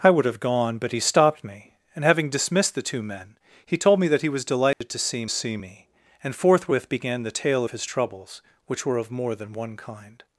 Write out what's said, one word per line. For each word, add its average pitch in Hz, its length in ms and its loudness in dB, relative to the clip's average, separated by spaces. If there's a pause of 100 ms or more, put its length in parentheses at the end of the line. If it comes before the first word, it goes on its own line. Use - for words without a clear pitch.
I 185 60 10
would 156 160 4
have 113 140 -2
gone, 120 400 0
but 120 140 -4
he 120 60 -2
stopped 151 440 4
me, 101 300 -18 (220)
and 151 80 -8
having 156 280 2
dismissed 175 440 0
the 135 60 -4
two 120 220 -6
men 98 320 -12 (280)
he - 140 -2
told 202 220 6
me 185 80 2
that 151 160 2
he 156 60 -2
was 139 140 -4
delighted 131 460 0
to 113 100 -8
see 117 300 -4
see 113 280 -4
me, 95 300 -14 (380)
and 135 100 -6
forthwith 175 540 2
began 123 340 -4
the 110 80 -6
tale 135 340 -2
of 117 100 -4
his 117 120 -10
troubles, 95 580 -6 (240)
which - 200 -8
were 127 120 0
of 110 140 -6
more 123 240 -4
than 104 160 -12
one 110 240 -10
kind. 107 480 -18 (140)